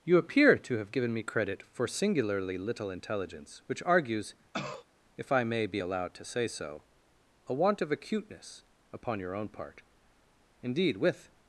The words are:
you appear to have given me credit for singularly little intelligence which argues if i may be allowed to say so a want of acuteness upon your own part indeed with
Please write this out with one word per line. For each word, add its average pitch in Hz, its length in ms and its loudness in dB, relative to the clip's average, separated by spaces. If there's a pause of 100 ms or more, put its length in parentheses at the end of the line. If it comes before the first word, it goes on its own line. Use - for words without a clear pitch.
you 175 140 6
appear 214 400 6
to 117 220 -2
have 104 140 -6
given 120 220 0
me 110 100 -2
credit 98 380 -2
for - 240 -2
singularly 104 720 0
little 104 320 -4
intelligence 90 760 -6
which - 180 -6
argues 123 500 2 (800)
if - 160 -6
i 127 140 4
may 113 200 0
be 104 140 -4
allowed 90 380 -2
to - 80 -14
say 120 240 -2
so 76 340 -8 (640)
a 127 80 -2
want 190 280 2
of 151 100 -2
acuteness - 720 -6 (280)
upon 104 280 -4
your 92 160 -6
own 104 120 -4
part - 360 -14 (760)
indeed 135 340 2
with 139 340 0 (200)